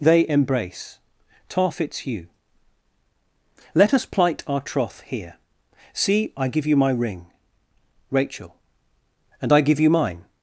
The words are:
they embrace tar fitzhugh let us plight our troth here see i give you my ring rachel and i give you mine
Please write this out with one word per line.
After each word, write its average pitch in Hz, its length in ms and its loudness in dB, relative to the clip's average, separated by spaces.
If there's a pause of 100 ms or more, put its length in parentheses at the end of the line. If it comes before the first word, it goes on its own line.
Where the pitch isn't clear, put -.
they 165 260 4
embrace 131 680 -2 (500)
tar 185 240 -2
fitzhugh 127 580 -8 (1500)
let 190 180 4
us 262 120 0
plight 175 420 -2
our 139 140 -2
troth - 400 -6
here 92 340 -10 (580)
see 208 440 -2
i 135 100 -2
give 135 180 -2
you 151 120 2
my 135 140 4
ring 110 340 -4 (840)
rachel 135 460 -4 (880)
and 123 100 0
i 147 80 6
give 147 220 2
you 156 80 4
mine 110 340 0 (200)